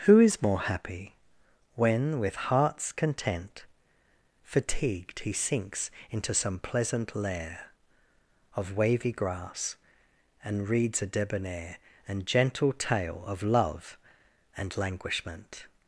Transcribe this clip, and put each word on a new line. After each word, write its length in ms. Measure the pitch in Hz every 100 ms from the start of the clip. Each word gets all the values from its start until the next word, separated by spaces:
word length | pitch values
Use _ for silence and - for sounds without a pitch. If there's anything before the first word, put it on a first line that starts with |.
Who 140 | - 214
is 220 | 226 -
more 200 | 107 95
happy, 540 | - 92 - 90 98 _ _ _ _ _ _
when, 440 | - 117 113 143 151
with 160 | 98
hearts 560 | - - 131 151 - -
content, 720 | - 156 139 - 87 95 - - _ _ _ _ _ _ _
Fatigued 760 | - 143 - - 143 90 90 -
he 120 | 110
sinks 600 | - - 135 98 - - - -
into 240 | 110 -
some 240 | 104 101 92
pleasant 580 | - 120 117 120 113
lair 440 | 107 101 87 82 87 - _ _ _ _ _ _ _ _
Of 220 | - 92 98
wavy 340 | 110 120 123
grass, 640 | 113 95 90 90 - - - _ _ _ _ _ _
and 280 | 107 101 101
reads 320 | 117 117 -
a 60 | 95
debonair 720 | 110 101 101 95 87 85 - _ - -
And 180 | 98
gentle 460 | 90 123 131 - 143
tale 540 | - - 110 85 85 95
of 160 | 92
love 540 | 104 120 90 78 - - _ _ _ _ _
and 220 | - 98 -
languishment? 880 | 95 90 82 - 90 82 - - - _